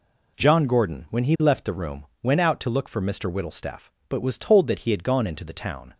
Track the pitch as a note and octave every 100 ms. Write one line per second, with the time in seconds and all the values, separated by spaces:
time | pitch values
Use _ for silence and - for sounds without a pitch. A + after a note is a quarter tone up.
0 | _ _ _ - C#3 E3 C#3 B2 G2 C#2
1 | - A#2 B2+ D#3+ D#3 C3+ - F2 D#2+ C#2+
2 | C#2+ _ A#2+ D3+ E3+ - B2 A#2+ - A2
3 | F#2+ G2 G2 F2 E2+ - D2+ - - _
4 | _ B2+ B2 - - G#3+ C3 G2+ - G2+
5 | F2+ C3 G#2 D2+ D#2+ - G2+ C#2 B1